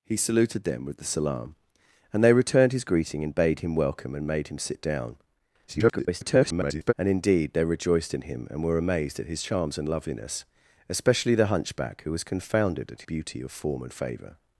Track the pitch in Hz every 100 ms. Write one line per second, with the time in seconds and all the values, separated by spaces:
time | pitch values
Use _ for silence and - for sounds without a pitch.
0 | _ 110 - 113 113 107 90 62 69 -
1 | - 80 76 64 62 - _ _ _ _
2 | _ 107 117 120 123 135 127 127 - 85
3 | 80 73 76 80 82 80 87 80 71 73
4 | 64 71 76 78 71 73 - - 78 73
5 | 58 - _ _ _ _ - 71 - -
6 | - 87 - 170 - 85 71 76 - 80
7 | 95 95 98 90 73 82 82 82 90 85
8 | - 69 78 62 - 71 82 82 87 87
9 | 73 - 76 82 - 98 78 71 76 80
10 | 80 57 55 - - _ _ _ - 92
11 | - 120 120 113 104 95 - - 60 -
12 | 78 82 - 92 - 110 104 71 - 57
13 | - 80 78 58 65 - 76 65 62 -
14 | 62 55 50 - _